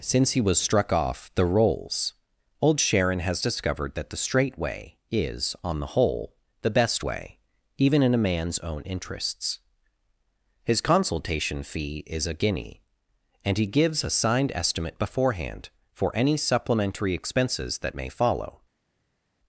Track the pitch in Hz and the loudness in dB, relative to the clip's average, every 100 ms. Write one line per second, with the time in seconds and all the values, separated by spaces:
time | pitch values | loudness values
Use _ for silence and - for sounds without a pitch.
0 | - 131 131 135 101 87 - 107 - 85 | 2 4 4 4 4 2 4 2 4 0
1 | 67 62 - - 90 98 110 65 50 - | 0 -4 -4 2 4 6 4 2 -4 -4
2 | - _ _ _ _ _ 147 156 - 101 | -4 _ _ _ _ _ 2 4 2 4
3 | 92 92 87 87 - - - 71 71 80 | 2 0 0 -2 -2 -2 -4 -4 -4 -6
4 | 76 - - 131 135 - 76 50 52 _ | -6 -6 0 0 0 -2 -6 -6 -14 _
5 | _ 113 71 58 - - 90 76 71 - | _ -2 -2 -2 -4 -4 -4 -4 -2 2
6 | 113 60 55 _ _ _ 113 107 117 - | 2 0 -8 _ _ _ 0 2 0 0
7 | 71 50 50 - _ _ _ - 135 147 | -4 -6 -10 -20 _ _ _ 0 4 4
8 | 131 120 104 85 85 80 82 76 - 92 | 4 4 2 0 -2 -4 -4 -6 -6 -8
9 | - 90 - - - - _ _ _ _ | -8 -6 -6 -4 -6 -8 _ _ _ _
10 | _ _ _ _ _ _ - 117 - 180 | _ _ _ _ _ _ 0 0 4 2
11 | 190 80 - 78 - 71 71 82 73 76 | 2 -2 -2 -4 -4 -6 -6 -6 -6 -8
12 | - 78 82 80 107 82 55 - _ _ | -8 -6 -4 -2 0 -2 -6 -16 _ _
13 | _ _ _ _ 101 98 104 120 165 156 | _ _ _ _ -2 0 0 2 2 0
14 | - - 113 123 139 - - - 82 - | -2 0 2 2 0 0 -2 -2 -6 -4
15 | 104 - 131 98 65 50 - _ _ - | -4 0 0 -2 -8 -8 -16 _ _ -4
16 | 92 - 135 151 - 123 - 110 101 - | -2 2 0 2 2 0 2 0 0 0
17 | 98 87 - - 127 - 64 - - 67 | -2 -2 -2 0 0 -2 -4 -4 -6 -6
18 | 65 - 120 73 - - _ _ _ _ | -10 0 0 0 -4 -12 _ _ _ _
19 | _ _ _ _ | _ _ _ _